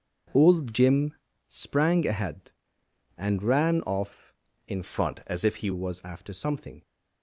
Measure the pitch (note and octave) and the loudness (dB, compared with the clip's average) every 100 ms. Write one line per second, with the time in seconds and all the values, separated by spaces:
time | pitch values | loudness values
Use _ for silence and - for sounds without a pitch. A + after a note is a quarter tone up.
0 | _ _ _ C3+ D#3+ F3 C3 A2+ B2+ C#3 | _ _ _ 4 6 4 0 2 4 4
1 | D3 _ _ _ _ - - C#3 D#3+ F3 | 0 _ _ _ _ -10 -2 0 2 2
2 | F2 G2 F#2 D2+ - _ _ _ _ _ | 0 -2 -4 -6 -18 _ _ _ _ _
3 | _ - G2+ G2 G#2 C3+ E3 E3 - G2 | _ -6 -2 0 2 2 2 0 -2 -4
4 | G2+ - - _ _ _ - G2 F2 - | -4 -10 -20 _ _ _ -6 -6 -4 -2
5 | E2+ C#2 - F2 G#2 - G2+ F#2 F#2 F2+ | -2 -4 -6 0 0 0 -4 -4 -4 -6
6 | F2+ F2 - F#2+ D3+ C#3+ - D#2 _ _ | -10 -12 -10 -6 -4 -6 -8 -18 _ _
7 | _ _ | _ _